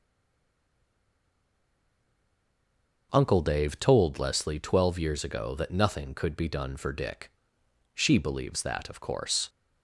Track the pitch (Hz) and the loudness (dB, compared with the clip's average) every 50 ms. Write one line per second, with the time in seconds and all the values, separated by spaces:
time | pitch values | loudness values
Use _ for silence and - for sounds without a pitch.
0 | _ _ _ _ _ _ _ _ _ _ _ _ _ _ _ _ _ _ _ _ | _ _ _ _ _ _ _ _ _ _ _ _ _ _ _ _ _ _ _ _
1 | _ _ _ _ _ _ _ _ _ _ _ _ _ _ _ _ _ _ _ _ | _ _ _ _ _ _ _ _ _ _ _ _ _ _ _ _ _ _ _ _
2 | _ _ _ _ _ _ _ _ _ _ _ _ _ _ _ _ _ _ _ _ | _ _ _ _ _ _ _ _ _ _ _ _ _ _ _ _ _ _ _ _
3 | _ _ - 139 143 - 107 90 76 78 73 73 73 73 - - - - 135 117 | _ _ 4 4 6 6 4 4 4 2 2 2 0 0 -2 0 4 6 6 8
4 | 90 78 67 - 67 67 - - - - 76 76 - - - 92 92 90 87 90 | 6 4 0 -2 -4 -2 -2 -2 -4 -4 -4 -6 -2 2 4 4 4 4 2 0
5 | 82 78 73 76 - 71 - - 55 64 71 78 80 - 87 90 104 104 - - | -2 -2 -2 -2 -4 -6 -6 -6 -6 -6 -4 -6 -6 -4 2 2 2 2 0 -6
6 | - - 135 - - 85 73 - 85 78 - 73 67 67 67 65 - 71 71 71 | -8 -10 -6 -4 -4 -4 -2 -2 -4 -4 -2 -4 -6 -6 -8 -6 -6 -6 -6 -4
7 | 67 52 - _ - - _ _ _ _ _ _ _ _ _ _ _ _ _ - | -8 -8 -8 _ -18 -20 _ _ _ _ _ _ _ _ _ _ _ _ _ -2
8 | - - 147 95 73 76 67 65 64 57 - - - 65 55 50 - - - - | 2 4 4 4 4 0 -4 -4 -6 -6 -8 -6 -4 -4 -4 -4 -6 -10 -14 -12
9 | - - - 50 - - - - - - _ _ _ _ _ _ | -8 -6 -6 -6 -4 -4 -4 -4 -4 -6 _ _ _ _ _ _